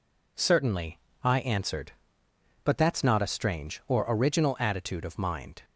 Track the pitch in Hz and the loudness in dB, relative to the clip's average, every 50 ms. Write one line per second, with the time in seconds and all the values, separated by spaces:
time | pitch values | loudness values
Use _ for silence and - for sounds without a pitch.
0 | _ _ _ _ _ _ _ - - - 175 147 135 120 101 90 82 80 - _ | _ _ _ _ _ _ _ -6 2 4 4 4 4 2 0 0 -2 -6 -8 _
1 | _ _ _ _ - 123 127 135 - 127 110 98 92 - - 76 69 - - _ | _ _ _ _ 0 2 2 2 0 0 -2 -2 -2 -2 -6 -6 -6 -8 -16 _
2 | _ _ _ _ _ _ _ _ _ _ _ _ _ - 135 - 156 165 - - | _ _ _ _ _ _ _ _ _ _ _ _ _ -2 2 2 2 0 2 2
3 | - 131 110 104 101 - - - - 107 87 78 71 - - - _ - 131 113 | 2 2 4 4 2 0 -2 -2 -2 -2 -2 -2 -6 -8 -10 -12 _ 0 0 0
4 | - - 117 107 123 147 - 165 156 143 127 - 120 107 98 92 - - 98 85 | 2 0 0 2 2 2 2 2 2 2 0 0 -2 -2 -2 -2 -4 -6 -6 -6
5 | 78 85 - - 95 90 85 73 62 - - - - _ _ | -6 -8 -4 -2 -2 -2 -2 -4 -8 -14 -16 -18 -20 _ _